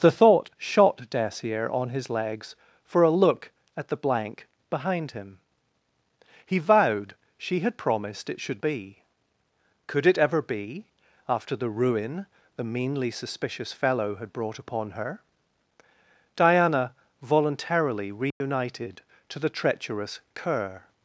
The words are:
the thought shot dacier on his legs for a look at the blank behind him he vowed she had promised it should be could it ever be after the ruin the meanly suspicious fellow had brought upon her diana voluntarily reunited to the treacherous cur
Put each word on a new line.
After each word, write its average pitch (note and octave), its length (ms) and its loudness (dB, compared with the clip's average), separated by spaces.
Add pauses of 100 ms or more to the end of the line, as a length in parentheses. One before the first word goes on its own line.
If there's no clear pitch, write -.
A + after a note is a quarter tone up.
the E3+ 100 8
thought A3 460 6
shot - 540 2
dacier A2+ 600 -4
on B2 180 -2
his B2+ 200 -8
legs A2 460 -6 (320)
for F3 160 4
a D#3+ 80 6
look F3 400 4 (260)
at - 120 -12
the D3+ 60 -2
blank A#2 520 -4 (240)
behind E3 400 -4
him G2 260 -14 (1040)
he F#3 140 -2
vowed D3+ 560 4 (240)
she - 220 -4
had G3 180 -2
promised G#2 500 -2
it - 140 -8
should G#2 220 -8
be G#2+ 340 -6 (920)
could C#3+ 200 -2
it F#3 120 6
ever D3+ 240 2
be A#2 440 -8 (420)
after A#2+ 300 -2
the A#2+ 100 -2
ruin A#2+ 580 0 (300)
the B2+ 80 -6
meanly B2+ 480 -2
suspicious - 640 -8
fellow A2+ 420 0
had G#2 160 -12
brought A2 260 -6
upon A2 340 -6
her B2 280 -8 (1200)
diana E3+ 540 4 (300)
voluntarily C#3+ 880 0
reunited B2 920 -6 (260)
to - 120 -12
the D3+ 100 0
treacherous - 720 -4 (120)
cur G2+ 520 -4 (180)